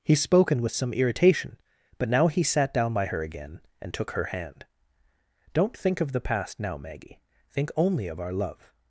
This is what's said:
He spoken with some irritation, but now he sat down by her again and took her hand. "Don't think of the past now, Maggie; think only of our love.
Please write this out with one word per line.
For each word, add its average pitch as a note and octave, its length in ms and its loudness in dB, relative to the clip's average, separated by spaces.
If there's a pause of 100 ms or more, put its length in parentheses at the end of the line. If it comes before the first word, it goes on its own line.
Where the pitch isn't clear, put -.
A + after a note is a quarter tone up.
He D#3 120 6
spoken F3+ 460 4
with A#2 100 0
some B2 220 -4
irritation, C3 640 2 (400)
but A#2 120 0
now C3 180 4
he E3+ 160 0
sat C#3+ 300 0
down A#2 200 0
by G2+ 140 0
her E2+ 140 -4
again D#2 400 -10 (200)
and F2+ 120 -8
took - 180 -6
her E2+ 140 -2
hand. E2 400 -8 (880)
"Don't G3+ 220 2
think F#3 260 -2
of C#3+ 100 0
the B2+ 100 -2
past - 380 -4
now, F#2+ 180 -4
Maggie; D2 420 -14 (320)
think C#3+ 240 -2
only D#3+ 320 0
of D#2+ 120 -6
our F2+ 140 -4
love. F#2 380 -4 (180)